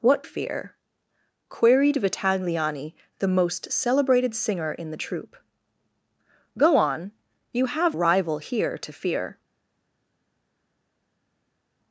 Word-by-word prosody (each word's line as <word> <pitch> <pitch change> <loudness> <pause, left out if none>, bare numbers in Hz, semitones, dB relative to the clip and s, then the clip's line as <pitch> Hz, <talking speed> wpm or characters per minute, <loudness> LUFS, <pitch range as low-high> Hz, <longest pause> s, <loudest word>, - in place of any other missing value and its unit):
"'What 260 +4 +4
fear?' - - -7 0.7
queried 275 +5 +4
Vitagliani, 170 - -1 0.2
the 195 - 0
most 180 -1 0
celebrated 255 -2 +2
singer 200 -10 -2
in 160 0 -8
the 155 - -8
troupe. 475 - -7 1.2
'Go 310 0 +6
on, 165 - 0 0.4
you 250 +2 +1
have 320 +5 0
rival 170 - +1
here 255 - -3
to - - -10
fear. - - -4
195 Hz, 95 wpm, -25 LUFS, 170-260 Hz, 1.2 s, Go